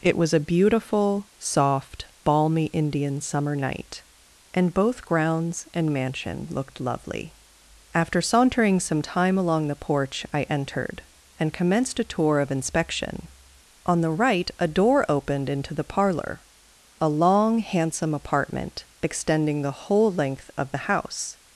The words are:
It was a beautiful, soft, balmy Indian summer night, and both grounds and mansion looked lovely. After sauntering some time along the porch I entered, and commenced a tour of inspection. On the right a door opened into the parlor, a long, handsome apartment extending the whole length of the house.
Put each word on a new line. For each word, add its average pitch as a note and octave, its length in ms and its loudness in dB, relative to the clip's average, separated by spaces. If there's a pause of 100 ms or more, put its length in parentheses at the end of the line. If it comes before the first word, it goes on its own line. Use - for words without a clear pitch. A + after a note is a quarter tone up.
It - 160 2
was E3 160 2
a D#3+ 60 4
beautiful, G3+ 880 2 (100)
soft, - 680 -2 (160)
balmy D#3 440 2
Indian D3 540 -2
summer D3 340 -2
night, - 480 -6 (480)
and F3+ 220 2
both G#3+ 320 0
grounds E3 720 0
and D#3+ 180 0
mansion C3+ 560 -6
looked - 320 -8
lovely. - 540 -8 (580)
After E3+ 260 0
sauntering A3+ 600 4
some D3+ 240 0
time F#3 340 0
along E3 300 2
the C#3+ 80 -2
porch C#3 580 -2
I D3 100 0
entered, - 600 -4 (360)
and D#3+ 140 0
commenced F#3+ 460 0
a A#3+ 40 0
tour D3+ 360 2
of C#3 100 0
inspection. - 760 -4 (580)
On F3 160 2
the E3 100 2
right F#3 460 0
a F3 100 0
door A3 400 4
opened C#3 420 -2
into C#3 260 -4
the D3+ 80 -4
parlor, F#3+ 580 -2 (580)
a D#3+ 100 2
long, G3 500 4
handsome E3 560 -2
apartment - 720 -4 (180)
extending D#3 580 0
the C#3 240 -6
whole G#3 260 4
length C#3 460 -4
of C#3 140 -4
the - 160 -6
house. - 500 -4 (180)